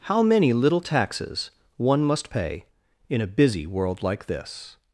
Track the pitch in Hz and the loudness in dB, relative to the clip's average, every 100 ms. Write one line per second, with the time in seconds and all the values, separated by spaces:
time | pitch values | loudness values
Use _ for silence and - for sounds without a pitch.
0 | - 214 220 220 147 117 143 175 175 147 | 0 2 4 6 4 4 4 2 0 0
1 | 98 - - - - _ _ - 123 139 | 0 -4 -8 -8 -12 _ _ -2 2 2
2 | 147 147 - 117 80 78 _ _ _ _ | 2 -2 -4 -6 -6 -8 _ _ _ _
3 | _ 123 101 98 143 95 80 95 92 92 | _ -4 -2 2 2 2 -6 -4 -4 -2
4 | 95 101 - 78 - - - _ _ | -4 -6 -8 -10 -10 -18 -20 _ _